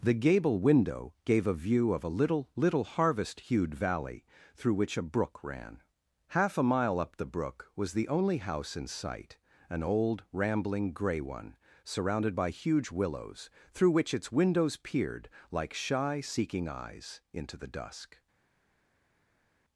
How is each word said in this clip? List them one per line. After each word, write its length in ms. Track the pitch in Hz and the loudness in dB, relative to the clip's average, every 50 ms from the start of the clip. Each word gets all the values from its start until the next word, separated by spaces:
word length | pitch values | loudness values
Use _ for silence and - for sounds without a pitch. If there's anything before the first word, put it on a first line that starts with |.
| - | 4
The 120 | 117 120 | 2 2
gable 420 | 113 113 151 185 202 160 156 113 | 4 4 4 4 6 4 2 0
window 560 | 92 92 135 156 135 101 80 65 60 64 76 _ _ _ | 4 6 8 8 8 6 4 -2 -6 -10 -12 _ _ _
gave 200 | - 113 113 90 | 4 4 4 4
a 80 | 104 92 | 2 0
view 400 | 78 78 104 120 120 120 110 95 | 0 0 2 4 4 4 2 2
of 120 | 78 - | 0 -2
a 100 | 82 82 | -2 2
little 340 | 101 143 151 165 151 131 _ _ | 2 2 2 2 -2 -2 _ _
little 300 | 120 143 175 170 143 110 | 0 2 2 2 2 -2
harvest 560 | - - - 165 165 139 104 92 - - - | -2 0 2 2 4 4 2 -2 -4 -6 -14
hued 340 | - - 127 107 90 78 73 | -2 2 2 2 2 2 0
valley 500 | 69 101 90 90 82 71 64 60 - _ _ _ - - - _ | -2 -2 0 0 -2 -4 -6 -10 -12 _ _ _ -20 -20 -20 _
through 200 | - - 120 107 | -2 0 0 2
which 220 | 92 104 - - | 2 2 0 0
a 60 | 117 90 | -6 -6
brook 400 | 78 - 120 98 - _ - - | -2 0 0 0 0 _ -12 -10
ran. 380 | 71 69 64 55 57 57 58 _ _ _ _ _ _ _ _ _ _ | -10 -10 -10 -12 -14 -16 -18 _ _ _ _ _ _ _ _ _ _
Half 280 | - 170 196 196 - | 0 0 2 2 2
a 60 | 165 135 | 2 2
mile 380 | 123 127 127 123 110 92 87 | 4 4 4 2 2 2 0
up 160 | 82 - - | -2 -4 -4
the 80 | - 80 | -8 -8
brook 420 | 67 64 85 76 67 - - - _ _ | -4 -4 -4 -4 -4 -6 -12 -20 _ _
was 160 | - 101 90 | -4 -4 -2
the 160 | 85 110 110 | 0 -2 0
only 300 | - 139 175 190 196 185 | 0 0 0 0 0 -2
house 400 | 131 92 98 78 76 73 - - | -2 -4 -4 -4 -4 -6 -6 -8
in 100 | 85 67 | -8 -8
sight 520 | 65 - - - 80 62 52 - _ - _ _ _ _ _ _ _ | -8 -8 -8 -6 -6 -8 -8 -12 _ -20 _ _ _ _ _ _ _
an 140 | 87 82 78 | -4 -2 0
old, 400 | 85 104 107 113 113 113 98 - _ | 0 2 2 2 0 -2 -4 -8 _
rambling, 600 | - 92 101 107 107 107 92 101 101 101 104 95 78 | -2 0 0 2 2 0 0 0 -2 0 -2 -2 -2
gray 260 | - 101 98 82 78 | -2 0 0 0 0
one 380 | 69 67 67 57 53 55 55 _ _ _ - _ _ | -4 -6 -8 -10 -12 -16 -18 _ _ _ -20 _ _
surrounded 500 | - - 107 90 95 104 110 107 110 90 | -8 -4 -2 0 0 0 2 0 0 0
by 160 | 98 92 87 | 0 -2 -2
huge 420 | 82 - - 160 156 151 120 - | -4 -4 -2 0 0 0 0 -2
willows 580 | 90 87 98 87 73 62 55 50 50 - - - _ - - _ _ | -2 -2 -2 0 -2 -6 -10 -12 -14 -16 -18 -20 _ -20 -20 _ _
through 180 | - 185 180 | 4 4 4
which 220 | 160 165 151 - - | 6 4 2 0 -4
its 180 | 107 - - | -4 -4 -2
windows 460 | 113 135 180 185 170 175 165 147 - | 2 4 4 4 4 4 2 2 -2
peered, 500 | - _ - - 143 98 65 60 60 58 - - - - _ | -6 _ -2 0 0 0 0 -4 -10 -12 -18 -20 -20 -16 _
like 220 | 87 82 80 73 - | -4 -4 -4 -4 -6
shy, 480 | - - - 139 131 139 143 147 147 | -8 -4 -2 -2 0 0 -2 -4 -4
seeking 480 | 135 - - - 107 - - 92 87 80 | -6 -4 -2 -2 -2 0 -2 -4 -2 -4
eyes, 500 | 67 64 62 57 52 - - - - - _ _ - | -6 -8 -10 -12 -14 -14 -16 -16 -18 -18 _ _ -8
into 240 | - 73 - - | -8 -8 -8 -10
the 100 | - 69 | -14 -14
dusk. 540 | 67 - 71 57 - - - - _ - _ _ _ _ _ _ _ _ _ _ _ _ _ _ _ _ _ _ _ _ _ _ _ _ _ _ _ _ _ _ _ _ | -10 -10 -10 -10 -10 -12 -16 -18 _ -20 _ _ _ _ _ _ _ _ _ _ _ _ _ _ _ _ _ _ _ _ _ _ _ _ _ _ _ _ _ _ _ _